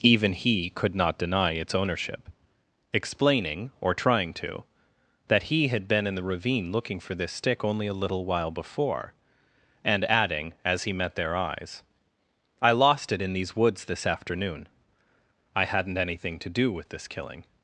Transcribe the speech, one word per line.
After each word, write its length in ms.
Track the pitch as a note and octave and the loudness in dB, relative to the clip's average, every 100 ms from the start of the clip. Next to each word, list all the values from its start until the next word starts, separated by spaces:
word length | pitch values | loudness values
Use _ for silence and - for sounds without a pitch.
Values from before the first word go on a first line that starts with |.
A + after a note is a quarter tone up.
Even 320 | B2 A2+ G#2 | 4 4 4
he 360 | F#2 B2 G#2 F2 | 2 0 0 -2
could 260 | - G2+ | -2 -2
not 240 | F#2+ E2+ - | 2 0 0
deny 320 | F2 F#2+ F2+ | 0 2 0
its 240 | E2 D#2+ | -2 -2
ownership; 520 | F#2+ G2 D#2+ - - - - _ _ _ _ _ | -2 0 -4 -2 -2 -4 -20 _ _ _ _ _
explaining, 760 | G#2+ - - C#3+ C3+ E2 D2+ B2+ _ | -2 -2 2 2 4 0 -6 -8 _
or 140 | F#2 | -2
trying 400 | F2+ B2+ A#2 E2+ | 2 2 2 0
to, 300 | - - - - _ _ _ _ _ - | -6 -8 -8 -14 _ _ _ _ _ 2
that 160 | G#2 | 2
he 240 | - D#3 C#3+ | 4 0 2
had 200 | A#2 F#2+ | 0 2
been 200 | G#2+ G2+ | 2 2
in 80 | |
the 80 | F#2+ | -2
ravine 480 | F#2 F2+ A#2 B2+ F2 | -2 -2 -2 -2 -2
looking 280 | A2 - G#2 | -4 -4 -10
for 140 | - | -6
this 180 | F2+ F2 | -6 -6
stick 320 | - C3 A#2+ | -2 -2 0
only 220 | G#2+ G#2+ | 0 0
a 80 | G#2 | -2
little 320 | G2 F#2+ F#2 | -2 -2 -2
while 240 | F2+ F2 E2 | 0 -2 -2
before, 640 | E2 D#2+ - C#3+ D2 - _ _ _ _ _ _ _ | -6 -8 -2 -2 -2 -6 _ _ _ _ _ _ _
and 200 | - G#2 | 0 2
adding, 500 | G2 A2+ G2+ D2+ D#2+ - | 4 4 4 0 -6 -4
as 200 | F2+ F#2 | -2 0
he 100 | A2 | -2
met 220 | F#2 F2+ - | -2 -2 -2
their 200 | E2 F2 | -2 0
eyes: 480 | E2+ D2 F2+ - _ _ _ _ _ _ _ _ | -2 -6 -10 -16 _ _ _ _ _ _ _ _
"'I 100 | A#2+ | 4
lost 400 | A#2 C#3 C#3 - | 8 6 6 0
it 80 | G2 | -2
in 140 | F#2+ | 0
these 220 | F#2 F#2 A2+ | -2 -2 4
woods 280 | A2+ F#2+ | 2 2
this 220 | - F2 F#2+ | -6 -2 0
afternoon. 640 | E2 - F2 G2 D2+ - _ _ _ _ _ _ _ _ | -2 -4 -4 -4 -6 -14 _ _ _ _ _ _ _ _
I 120 | G2 F#2 | -2 2
hadn't 320 | G2 F#2 F#2 | 0 0 -2
anything 420 | F2+ E2 F2+ E2 | -2 -2 -6 -6
to 100 | - | -4
do 220 | F#2+ B2+ | 0 0
with 160 | F2 - | 0 -8
this 180 | - - | -12 -10
killing.' 380 | - C2+ C#2 - _ | -10 -10 -12 -18 _